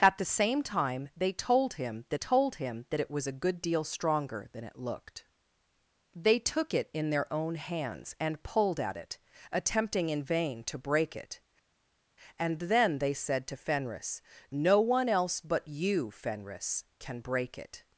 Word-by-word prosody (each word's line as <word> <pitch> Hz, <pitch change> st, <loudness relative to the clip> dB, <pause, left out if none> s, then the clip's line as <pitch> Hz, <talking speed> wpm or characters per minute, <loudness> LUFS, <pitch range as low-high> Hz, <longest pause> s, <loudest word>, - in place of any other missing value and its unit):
At 195 Hz, 0 st, +10 dB
the 195 Hz, -, -2 dB
same 235 Hz, +10 st, +3 dB
time 140 Hz, -, -1 dB
they 185 Hz, +2 st, +1 dB
told 250 Hz, +6 st, +3 dB
him 120 Hz, -5 st, -6 dB
that 150 Hz, -2 st, -1 dB
told 255 Hz, -, +3 dB
him 120 Hz, -4 st, -6 dB
that 155 Hz, -, -1 dB
it 150 Hz, -, -1 dB
was 145 Hz, -1 st, -2 dB
a 135 Hz, -1 st, -6 dB
good 180 Hz, -1 st, 0 dB
deal 170 Hz, -3 st, +1 dB
stronger 145 Hz, -10 st, -1 dB
than 115 Hz, -, -10 dB
it 115 Hz, -, -15 dB
looked. 125 Hz, -1 st, -8 dB, 0.9 s
They 220 Hz, +7 st, +5 dB
took 315 Hz, +7 st, 0 dB
it -, -, +1 dB
in 155 Hz, -1 st, -1 dB
their 145 Hz, -1 st, +1 dB
own 160 Hz, +2 st, -2 dB
hands 155 Hz, -6 st, -6 dB
and 155 Hz, -1 st, -2 dB
pulled 200 Hz, -6 st, +2 dB
at -, -, -3 dB
it, -, -, -9 dB, 0.3 s
attempting 210 Hz, -6 st, +1 dB
in 150 Hz, -1 st, -1 dB
vain 145 Hz, -6 st, -1 dB
to 150 Hz, -, -5 dB
break 150 Hz, +4 st, +1 dB
it, -, -, -10 dB, 1.0 s
and 165 Hz, -1 st, -1 dB
then 195 Hz, -, +4 dB
they 140 Hz, 0 st, +1 dB
said 135 Hz, -2 st, -1 dB
to 135 Hz, -, -7 dB
Fenris 135 Hz, -6 st, -3 dB, 0.3 s
"No 180 Hz, +9 st, +6 dB
one 250 Hz, +3 st, +3 dB
else 180 Hz, -4 st, +2 dB
but 165 Hz, -1 st, -1 dB
you, 155 Hz, -, -1 dB
Fenris, 100 Hz, -1 st, -4 dB, 0.2 s
can 120 Hz, -1 st, -9 dB
break 125 Hz, +1 st, -2 dB
it." -, -, -13 dB
155 Hz, 175 wpm, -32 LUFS, 135-190 Hz, 1.0 s, At